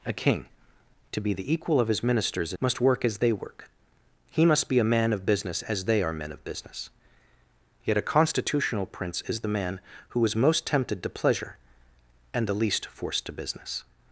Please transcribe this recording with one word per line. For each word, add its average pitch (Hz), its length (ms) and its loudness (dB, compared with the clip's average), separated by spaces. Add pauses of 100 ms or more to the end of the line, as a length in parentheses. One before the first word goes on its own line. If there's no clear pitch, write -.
A - 100 -4
king, 98 340 0 (640)
to 107 100 -4
be 101 140 0
the 98 180 -2
equal 160 260 2
of 113 80 2
his 107 140 0
Ministers 104 580 0
must 127 220 -2
work 127 240 2
as 107 120 -2
they 120 140 2
work; - 380 -8 (580)
he - 160 2
must 160 240 4
be 127 100 2
a 110 120 4
man 113 240 4
of 95 100 -4
business 95 380 0
as 95 240 -4
they 110 160 4
are 82 100 0
men 78 180 -6
of 73 140 -12
business. - 460 -10 (960)
Yet 107 120 2
a 104 120 -2
constitutional 139 800 2
prince - 400 -6
is 110 140 -4
the 107 140 -2
man 95 260 -2 (300)
who 120 160 2
is 107 100 0
most 139 300 4
tempted 123 360 0
to 104 80 -4
pleasure, - 460 -2 (760)
and 117 120 0
the 101 140 0
least 107 240 0
forced - 400 -6
to - 80 -10
business. - 520 -10 (280)